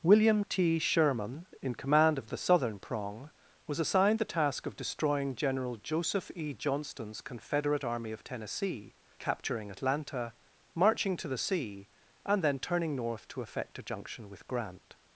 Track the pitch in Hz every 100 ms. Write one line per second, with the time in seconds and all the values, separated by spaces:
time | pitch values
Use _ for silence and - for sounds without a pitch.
0 | 165 214 220 214 202 - 175 165 - 170
1 | 151 120 104 139 175 - 139 120 135 151
2 | 160 147 113 123 - 175 123 104 - 117
3 | 101 107 147 _ _ _ - 151 160 190
4 | 202 220 208 175 147 - 127 107 - -
5 | 151 143 139 123 139 131 127 113 - 156
6 | 170 196 - 180 151 123 147 139 147 -
7 | 107 107 - 123 - 147 147 147 127 117
8 | 113 110 - 123 107 - 196 123 110 _
9 | _ _ - - - 117 104 95 131 147
10 | 151 131 117 - _ _ _ 165 196 -
11 | 196 180 156 131 - 185 113 98 98 _
12 | _ _ - 202 156 139 - 175 165 135
13 | 117 113 - - 113 131 - - 110 101
14 | 101 - 104 98 - 123 104 90 _ -
15 | _